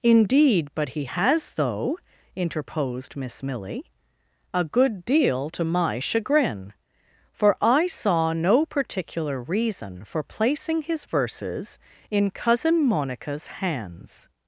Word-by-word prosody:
'Indeed 230 - +6
but 150 -3 -2
he 145 +2 -5
has 195 - +1
though,' 340 - -1 0.4
interposed 145 -7 -4
Miss 130 -2 -7
Milly; 125 -8 -6 0.7
a 180 -1 +2
good 215 - +1
deal 225 - +2
to 170 - -2
my 165 -5 0
chagrin, 220 - +1 0.6
for 205 -1 +4
I 285 +9 +5
saw 165 - +1
no 195 - +4
particular 165 - -3
reason 170 - -3
for 155 +8 -4
placing 295 - -1
his 325 -1 -3
verses - - -3 0.3
in 205 -1 +2
Cousin 295 - +2
Monica's 145 - -2
hands. 120 - -6
180 Hz, 115 wpm, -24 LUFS, 145-240 Hz, 0.7 s, Indeed